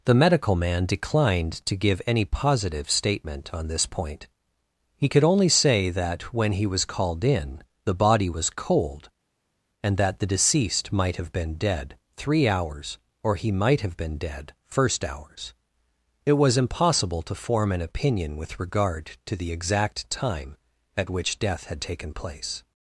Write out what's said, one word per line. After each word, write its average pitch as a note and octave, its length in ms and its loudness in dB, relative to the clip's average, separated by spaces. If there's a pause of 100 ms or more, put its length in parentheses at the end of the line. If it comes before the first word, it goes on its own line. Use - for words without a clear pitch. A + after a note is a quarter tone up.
The B2 100 6
medical D3+ 400 4
man F2 320 0
declined F#2 800 0
to G#2+ 80 -2
give G2 320 0
any A2+ 180 2
positive G2 640 -2
statement D#2+ 640 -4
on E2 140 -6
this D#2+ 180 -2
point; - 420 -8 (680)
he C#3+ 120 0
could C#3 160 6
only F#3 240 4
say G#2 440 4
that F2 420 -4
when G#2+ 200 0
he G2+ 120 0
was F#2 200 0
called E2+ 380 -2
in, D2+ 400 0 (220)
the G2+ 80 0
body G#2 360 4
was D#2+ 200 -4
cold, D2+ 600 -2 (720)
and G2+ 140 2
that F#2+ 240 0
the G#2 60 0
deceased F#2+ 680 0
might F#2 240 0
have E2+ 160 -8
been E2 240 -4
dead D#2+ 400 -4 (200)
three D3 320 2
hours, F2 500 -2 (240)
or G#2+ 140 2
he G#2 160 -2
might A2 300 4
have F2+ 140 -4
been D#2+ 220 -4
dead D2 340 -8 (140)
first - 380 0
hours. - 500 -12 (720)
It D3 80 4
was C#3 220 6
impossible B2+ 680 2
to - 120 -6
form G#2+ 360 0
an F#2 100 0
opinion E2+ 560 -2
with D2+ 240 -10
regard F2 520 -2 (140)
to G#2+ 100 -4
the E2+ 160 -6
exact G2+ 580 -2
time D2+ 460 -6 (400)
at F#2+ 120 -2
which F2+ 300 -4
death F#2+ 280 -2
had D#2+ 140 -8
taken D#2+ 320 -8
place. - 500 -10 (220)